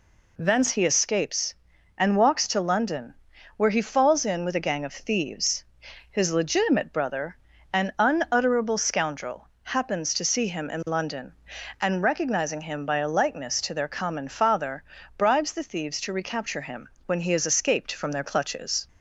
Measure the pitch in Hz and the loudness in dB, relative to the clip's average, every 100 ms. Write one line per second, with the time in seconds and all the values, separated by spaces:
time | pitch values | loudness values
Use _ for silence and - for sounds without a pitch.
0 | _ _ _ - 170 233 254 - 175 143 | _ _ _ -2 2 4 4 4 4 4
1 | - 208 147 - - - _ _ _ - | 2 0 0 -2 -6 -8 _ _ _ 0
2 | 190 202 240 302 - 214 175 190 220 147 | 4 6 6 4 0 0 2 0 0 -4
3 | 120 - - - - - 214 220 214 269 | -8 -18 -20 -20 -20 0 2 2 2 4
4 | 269 311 226 175 175 175 165 147 143 - | 4 4 0 -2 -2 -2 -2 -2 -4 -8
5 | - 208 135 104 - - - _ - - | -2 0 0 -2 -4 -4 -10 _ -20 -20
6 | - - 180 165 160 370 453 220 - 156 | -6 -2 2 2 2 2 4 2 2 -4
7 | 135 135 156 - _ - - 190 190 - | -2 -4 -6 -10 _ -20 -2 0 0 2
8 | 226 320 - 240 247 240 226 220 - 185 | 4 4 2 2 4 2 2 -2 0 0
9 | 156 143 123 - - _ - 262 254 185 | -2 -4 -10 -10 -16 _ -4 -2 -2 -4
10 | 156 - 190 247 220 170 151 160 165 160 | -2 -2 -2 0 -2 -4 -6 -6 -2 -2
11 | 156 139 131 - - - - - 196 185 | -2 -6 -12 -18 -18 -14 -14 -4 0 2
12 | 202 302 294 202 156 151 160 151 143 147 | 0 0 -2 0 -2 -4 -6 -6 -2 0
13 | 151 165 285 165 123 - - 156 147 - | 2 2 0 -2 -6 -6 -4 -4 -4 -4
14 | 180 160 135 - 220 208 135 135 - - | -4 -4 -8 0 2 2 -2 -8 -14 -20
15 | - - 202 269 302 - - 175 151 - | -20 0 2 4 0 -6 -6 -6 -6 -6
16 | - 190 190 233 214 156 139 123 69 - | -6 -6 -4 -6 -4 -8 -8 -12 -14 -16
17 | - 175 175 170 160 - - 147 - - | -4 -2 2 0 2 0 2 0 -2 -6
18 | 151 143 143 147 143 - - - - _ | -4 -4 -2 -2 -2 -8 -6 -6 -6 _